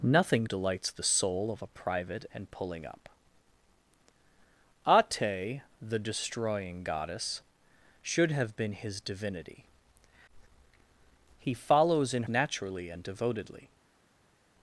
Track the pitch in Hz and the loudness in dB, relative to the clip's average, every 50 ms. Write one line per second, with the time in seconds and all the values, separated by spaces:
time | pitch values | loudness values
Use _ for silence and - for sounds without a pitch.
0 | - 120 139 170 185 - 151 117 113 107 101 95 95 95 92 95 - - - - | 4 6 4 4 6 4 2 2 2 -2 -2 -2 0 0 -2 -2 -4 -10 -8 -4
1 | - - - - - 95 90 92 104 113 107 - 98 - _ - - 90 90 90 | 0 0 2 2 2 2 0 0 -2 -4 -4 -6 -10 -14 _ -6 -4 -2 -2 -2
2 | 90 87 98 - - - - 120 98 - - - 98 92 87 82 78 58 - - | -2 -4 -8 -10 -10 -12 -12 -12 -12 -12 -8 -8 -6 -6 -6 -8 -10 -12 -14 -16
3 | _ - _ _ _ _ _ _ _ _ _ _ _ _ _ _ _ _ _ _ | _ -20 _ _ _ _ _ _ _ _ _ _ _ _ _ _ _ _ _ _
4 | _ - _ _ _ _ _ _ - _ _ _ _ _ _ _ _ 147 175 220 | _ -20 _ _ _ _ _ _ -20 _ _ _ _ _ _ _ _ 8 8 8
5 | 220 - - - 123 104 98 92 92 110 131 143 - _ _ _ - 107 113 110 | 8 4 -2 0 0 0 0 -2 -4 -6 -6 -8 -10 _ _ _ -6 -4 -4 -2
6 | 104 110 107 - - - - 120 113 110 107 101 95 90 87 90 90 90 82 78 | -2 -4 -6 -4 -6 -6 -4 -2 0 0 0 -2 -4 -6 -8 -6 -4 -4 -4 -4
7 | 78 80 87 107 - - - - - _ _ _ _ _ - _ _ - _ _ | -4 -6 -6 -6 -6 -8 -8 -8 -12 _ _ _ _ _ -20 _ _ -20 _ _
8 | - - - - 170 160 151 139 123 107 107 - 110 107 98 - - 107 98 95 | -8 -2 4 4 4 4 4 0 0 -2 -2 -4 -4 -4 -4 -6 -6 -8 -8 -6
9 | - 104 101 95 107 101 95 85 - - - - - - - _ _ _ _ _ | -8 -8 -8 -4 -4 -4 -4 -6 -10 -12 -18 -20 -20 -20 -20 _ _ _ _ _
10 | - _ _ - - - - - - - - - - _ _ _ - _ _ _ | -20 _ _ -20 -20 -20 -20 -20 -20 -20 -20 -20 -20 _ _ _ -20 _ _ _
11 | - _ _ _ _ _ - - - 139 120 - - - 147 147 160 170 170 151 | -20 _ _ _ _ _ -20 -6 -4 -4 -4 -4 4 6 8 8 8 6 6 4
12 | 139 123 131 123 113 110 113 120 - 101 - - 101 95 95 90 87 85 85 87 | 4 2 2 -2 0 2 2 2 2 2 -2 -6 -6 -6 -6 -6 -6 -8 -10 -10
13 | 82 - 98 110 117 120 120 107 90 - - - - - _ _ _ _ _ _ | -8 -10 -6 -2 -2 0 0 -2 -6 -8 -14 -18 -20 -20 _ _ _ _ _ _
14 | _ _ _ _ _ _ _ _ _ _ _ _ | _ _ _ _ _ _ _ _ _ _ _ _